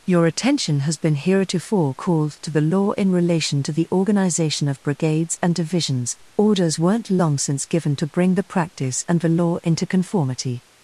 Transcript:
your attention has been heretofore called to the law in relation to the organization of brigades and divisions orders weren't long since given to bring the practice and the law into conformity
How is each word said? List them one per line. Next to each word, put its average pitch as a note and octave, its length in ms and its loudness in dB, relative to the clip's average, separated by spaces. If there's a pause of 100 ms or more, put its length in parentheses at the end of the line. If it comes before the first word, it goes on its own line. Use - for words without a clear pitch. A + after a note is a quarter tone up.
your F3 200 4
attention E3 560 0
has D#3 160 -2
been D#3 160 0
heretofore F3+ 800 0
called D3+ 400 -2 (100)
to - 80 -10
the D3+ 120 0
law F#3+ 300 2
in G3 200 0
relation E3+ 520 0
to D#3 100 -4
the E3 180 0
organization F3+ 760 0
of C#3 120 -6
brigades D#3 600 -2
and F3 120 0
divisions D#3 640 -2 (200)
orders F#3+ 420 2
weren't G3+ 300 0
long E3+ 280 2
since C#3 280 -2
given D#3 320 0
to D#3 100 -2
bring F3+ 280 2
the G3 80 0
practice D3+ 680 -4
and E3+ 100 2
the E3+ 80 0
law E3+ 300 2
into E3+ 280 0
conformity C3+ 760 -2 (200)